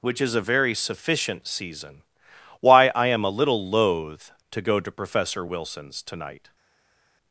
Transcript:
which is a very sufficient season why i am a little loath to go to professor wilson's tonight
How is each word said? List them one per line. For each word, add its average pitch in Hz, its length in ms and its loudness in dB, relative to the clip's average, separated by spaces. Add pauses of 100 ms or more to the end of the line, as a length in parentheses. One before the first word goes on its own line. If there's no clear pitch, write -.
which 120 180 -4
is 123 160 0
a 113 60 2
very 120 340 0
sufficient 110 720 -6
season 76 560 -12 (560)
why 127 360 8
i 120 120 2
am 113 160 2
a 98 60 0
little 110 400 0
loath 85 640 0 (200)
to 110 100 -6
go 104 180 0
to 95 120 -8
professor 95 540 -4
wilson's 78 580 -10
tonight 76 480 -14 (800)